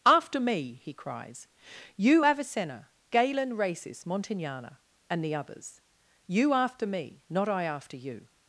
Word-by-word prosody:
"After 320 Hz, -2 st, +7 dB
me," 155 Hz, -, -2 dB
he 150 Hz, -, -12 dB
cries, -, -, -11 dB, 0.5 s
"you 290 Hz, +10 st, +7 dB
Avicenna, 290 Hz, -1 st, +1 dB, 0.2 s
Galen, 255 Hz, 0 st, +2 dB
Rhasis, 185 Hz, -5 st, -4 dB
Montagnana 165 Hz, -, -6 dB, 0.3 s
and 170 Hz, -2 st, -1 dB
the 155 Hz, -1 st, -3 dB
others. 145 Hz, -3 st, -10 dB, 0.4 s
You 245 Hz, +10 st, +3 dB
after 255 Hz, -2 st, +1 dB
me, 190 Hz, -5 st, -7 dB
not 195 Hz, +5 st, 0 dB
I 185 Hz, -3 st, 0 dB
after 145 Hz, -3 st, -6 dB
you. 125 Hz, -4 st, -12 dB
195 Hz, 135 wpm, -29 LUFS, 155-255 Hz, 0.5 s, After